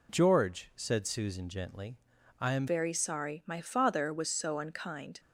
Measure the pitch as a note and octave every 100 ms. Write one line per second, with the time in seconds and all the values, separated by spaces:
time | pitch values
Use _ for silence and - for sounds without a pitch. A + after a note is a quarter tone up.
0 | _ - F3 F3+ G2 F2 - - - A2+
1 | G2+ - G#2 F#2 F2+ F#2+ F2+ F#2 G2+ B2+
2 | _ _ - _ B2+ C3+ C#3 E3+ E3 E3
3 | - D#3 D3 D#3 - E3+ - B3 C4 D#3
4 | D3 D#3 D#3 - E3 D3+ D3+ - F3+ D3
5 | C#3+ E3+ _